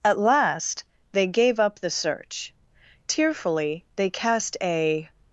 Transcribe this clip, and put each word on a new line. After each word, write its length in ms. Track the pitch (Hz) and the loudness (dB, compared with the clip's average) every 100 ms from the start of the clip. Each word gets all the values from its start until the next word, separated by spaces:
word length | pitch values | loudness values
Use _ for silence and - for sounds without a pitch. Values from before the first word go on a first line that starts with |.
At 160 | 208 202 | 2 2
last 680 | 208 285 208 156 - - - _ _ | 4 4 2 -2 -6 -8 -14 _ _
they 160 | 196 190 | 0 0
gave 320 | 180 240 220 | 4 2 4
up 220 | 208 208 | 0 0
the 100 | 175 | -6
search. 640 | - 165 - - - - _ _ _ - _ - | -2 -4 -4 -10 -12 -12 _ _ _ -20 _ -6
Tearfully 760 | - 311 302 185 160 151 160 _ - | 0 0 0 -2 0 -2 -4 _ -2
they 120 | 196 | -2
cast 480 | - 226 226 - - | 0 0 0 -2 -4
a 480 | 185 165 160 156 160 _ _ | -2 0 0 -2 -6 _ _